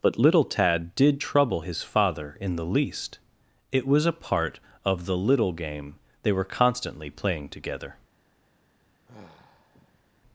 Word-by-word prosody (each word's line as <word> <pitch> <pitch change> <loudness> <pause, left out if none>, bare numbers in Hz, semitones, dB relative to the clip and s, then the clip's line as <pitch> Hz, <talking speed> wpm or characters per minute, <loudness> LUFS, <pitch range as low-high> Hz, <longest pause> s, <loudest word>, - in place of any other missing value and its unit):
But - - +2
little - - +6
Tad 85 0 0
did 140 +1 +4
trouble 145 - +2
his 85 0 -5
father 75 0 0
in 95 -3 -3
the 85 -1 -5
least. - - -2 0.5
It 130 -1 +1
was 145 +4 +4
a 170 - +4
part 165 - -2 0.3
of 95 -3 0
the 95 -1 -1
little 110 0 +3
game 75 -3 -8 0.3
they 105 - +2
were 95 -1 0
constantly 125 -9 0
playing 80 -7 -4
together. - - -9
95 Hz, 135 wpm, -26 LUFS, 80-125 Hz, 0.5 s, little